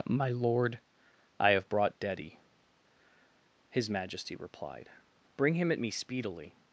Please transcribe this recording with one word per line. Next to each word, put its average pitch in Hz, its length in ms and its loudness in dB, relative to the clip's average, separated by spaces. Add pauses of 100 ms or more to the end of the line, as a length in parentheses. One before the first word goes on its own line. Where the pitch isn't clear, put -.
My 131 220 2
lord, 120 500 2 (600)
I 101 120 8
have 95 180 4
brought 104 300 2
Dedi." 92 380 -6 (1300)
His 117 200 -2
majesty 92 460 -6
replied, - 540 -12 (480)
"Bring 147 180 4
him 170 160 0
at 139 80 0
me 117 120 -2
speedily." 98 640 -6 (200)